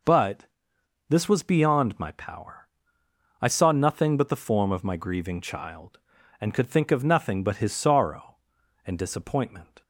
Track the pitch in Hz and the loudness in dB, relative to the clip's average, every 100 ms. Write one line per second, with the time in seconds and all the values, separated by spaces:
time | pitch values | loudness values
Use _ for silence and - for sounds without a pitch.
0 | - 160 101 104 _ _ _ _ _ _ | 6 4 4 -4 _ _ _ _ _ _
1 | _ 160 - 202 - 175 151 147 120 - | _ 0 2 0 2 2 4 2 0 -4
2 | 78 - - 82 - - _ _ _ _ | -10 -10 -16 -16 -16 -20 _ _ _ _
3 | _ _ _ _ 120 - 165 147 147 - | _ _ _ _ -2 4 4 4 2 2
4 | 156 143 143 135 - 107 98 92 95 87 | 0 2 0 -2 0 0 2 0 -2 -4
5 | 92 90 85 87 - 82 82 80 85 _ | -4 -4 -4 -8 -8 -10 -12 -14 -20 _
6 | _ _ _ _ 107 104 123 160 151 135 | _ _ _ _ -4 -2 0 0 0 0
7 | 143 165 - 95 95 95 104 - 151 143 | 2 0 0 -2 -2 -2 -4 0 2 2
8 | 90 69 - _ _ _ _ _ - 87 | 2 -6 -18 _ _ _ _ _ -10 -6
9 | 90 - - 139 120 98 - _ | -6 -8 -4 -4 -4 -10 -20 _